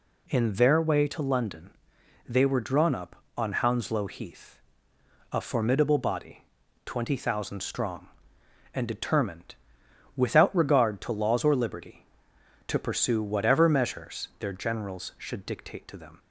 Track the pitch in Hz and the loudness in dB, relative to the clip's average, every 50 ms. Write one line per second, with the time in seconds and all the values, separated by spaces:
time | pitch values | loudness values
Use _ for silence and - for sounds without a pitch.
0 | _ _ _ _ _ _ - 127 117 110 101 101 120 131 151 165 160 156 151 147 | _ _ _ _ _ _ 0 0 0 0 4 4 4 6 6 4 2 2 2 2
1 | 147 143 - - 143 135 135 127 120 101 - 80 82 - _ _ _ _ _ _ | 2 0 -2 -4 -2 -2 0 -2 -2 -4 -8 -10 -16 -20 _ _ _ _ _ _
2 | _ _ _ _ _ - 117 127 135 135 135 127 117 - 127 143 165 165 131 92 | _ _ _ _ _ 0 2 2 2 4 2 -2 -2 0 2 2 2 2 0 -2
3 | 90 - - - _ _ _ - 117 107 104 - - 120 123 120 104 - 113 107 | -6 -12 -16 -20 _ _ _ -4 -4 -2 0 0 2 2 2 0 -2 -2 -2 -2
4 | 101 92 - - 113 85 - - - - - _ _ _ _ _ _ _ _ _ | -2 -4 -8 -10 -12 -12 -12 -18 -20 -20 -20 _ _ _ _ _ _ _ _ _
5 | _ _ _ _ _ _ - 113 - - - 120 110 113 131 131 147 135 151 139 | _ _ _ _ _ _ -4 -4 -4 -2 -2 0 2 2 2 2 4 2 2 2
6 | 123 113 95 87 - 80 - - _ _ _ _ _ _ _ _ _ - - 123 | 2 -2 -2 -2 -8 -12 -20 -20 _ _ _ _ _ _ _ _ _ -6 -4 -4
7 | 120 120 143 - - 123 107 107 101 - 101 98 - - - - 113 95 90 82 | -2 -2 -2 -2 0 -2 -2 -2 -4 -6 -8 -8 -8 -8 -4 -4 -4 -4 -4 -8
8 | 87 - - - _ - _ _ _ _ _ _ _ - - 135 120 107 110 - | -14 -20 -20 -20 _ -20 _ _ _ _ _ _ _ -8 -4 -4 -4 -4 -4 -8
9 | - - 165 147 127 95 82 82 - - - _ _ _ - _ _ _ _ _ | -2 0 2 2 2 0 -4 -12 -18 -20 -20 _ _ _ -20 _ _ _ _ _
10 | _ - _ 127 127 113 - 151 175 202 - 180 156 139 151 131 120 110 104 98 | _ -12 _ 0 0 6 6 6 6 6 4 0 2 4 4 4 4 2 0 -6
11 | - - 110 104 104 107 117 120 - 151 147 127 120 101 - 87 82 90 - - | -6 -6 -4 -2 0 2 2 2 4 2 2 2 0 -2 -4 -8 -12 -14 -20 -20
12 | _ _ _ _ _ _ _ _ _ _ _ _ _ - - 135 - 120 101 - | _ _ _ _ _ _ _ _ _ _ _ _ _ -4 -4 -2 -2 -2 -2 -2
13 | - - 117 110 107 101 104 101 98 113 131 147 165 165 151 139 123 - - - | 0 0 0 0 0 -2 -2 0 4 4 6 6 6 4 4 2 0 -2 -4 -10
14 | - - - - - - _ _ - 101 95 92 - 117 117 113 104 98 92 90 | -14 -14 -12 -12 -12 -12 _ _ -6 -6 -6 -4 -4 -4 -4 -4 -4 -6 -8 -8
15 | - - - _ - - 123 101 95 - 113 - _ - - - - - - 87 | -10 -14 -14 _ -10 -10 -10 -10 -6 -8 -8 -8 _ -14 -14 -14 -14 -14 -16 -14
16 | 80 78 80 - _ _ | -14 -16 -18 -20 _ _